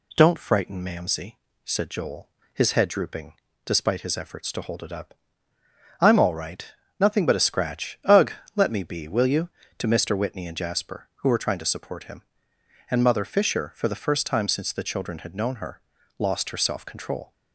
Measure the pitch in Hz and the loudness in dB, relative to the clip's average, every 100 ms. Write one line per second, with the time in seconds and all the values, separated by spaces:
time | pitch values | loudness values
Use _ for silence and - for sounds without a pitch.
0 | _ - 160 - - 104 90 92 90 87 | _ 6 6 6 0 0 0 -6 -6 -6
1 | 87 - 92 _ _ _ - - 82 - | -6 -6 -6 _ _ _ -8 -6 -4 -6
2 | 78 76 - _ _ - 120 - 92 - | -8 -10 -14 _ _ 0 2 2 0 -2
3 | 87 90 76 _ _ _ - 107 - 92 | -6 -8 -12 _ _ _ -4 0 0 -2
4 | 90 - 85 82 - - 85 85 82 82 | -6 -8 -8 -10 -8 -8 -8 -10 -10 -10
5 | 78 _ _ _ _ _ _ _ _ _ | -12 _ _ _ _ _ _ _ _ _
6 | 180 226 98 80 80 90 - _ _ _ | 6 6 4 2 -8 -10 -16 _ _ _
7 | 202 214 151 104 - - 80 73 - - | 2 4 2 2 2 0 -2 -4 -10 -6
8 | - 202 131 - - - 196 110 85 85 | 6 8 8 -2 -8 0 2 0 -4 -8
9 | 78 104 127 147 175 _ _ _ 113 113 | -2 0 2 2 -2 _ _ _ 2 2
10 | - 98 98 95 87 82 87 87 - - | 2 0 0 -4 -8 -6 -4 -6 -8 -14
11 | - _ 139 120 - 92 82 82 - 87 | -16 _ 0 2 0 -2 -4 -6 -8 -12
12 | - 85 _ _ _ _ _ _ _ 123 | -10 -16 _ _ _ _ _ _ _ 2
13 | 123 110 101 190 208 - 76 - 113 101 | 4 2 0 0 0 -2 -6 -4 -4 -2
14 | - 143 - 120 101 - 92 - - 98 | -2 -2 0 -2 -2 -4 -6 -6 -6 -6
15 | 92 82 - 95 117 123 71 - _ _ | -6 -8 -10 -4 -4 -4 -10 -12 _ _
16 | _ _ 98 92 - - - 78 - 107 | _ _ -2 -2 -4 -4 -4 -4 -10 -12
17 | - - - _ _ | -6 -6 -8 _ _